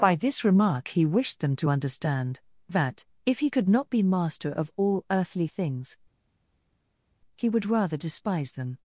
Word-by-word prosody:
By 190 -3 +7
this 260 - 0
remark 190 - +4
he 170 -3 +2
wished 230 +12 +1
them 145 -3 +1
to 150 +2 +1
understand, 140 -2 -1 0.3
that, 155 -9 -1 0.2
if 255 +1 +2
he 295 -1 +2
could 255 -8 0
not 245 +8 +4
be 230 -5 +2
master 170 -5 0
of 155 +1 -4
all 195 -1 +1
earthly 185 -3 0
things, 140 -7 -5 1.4
he 235 - 0
would 225 -2 0
rather 205 -7 +1
despise 160 -2 -3
them. 130 -1 -8
175 Hz, 160 wpm, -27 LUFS, 145-205 Hz, 1.4 s, By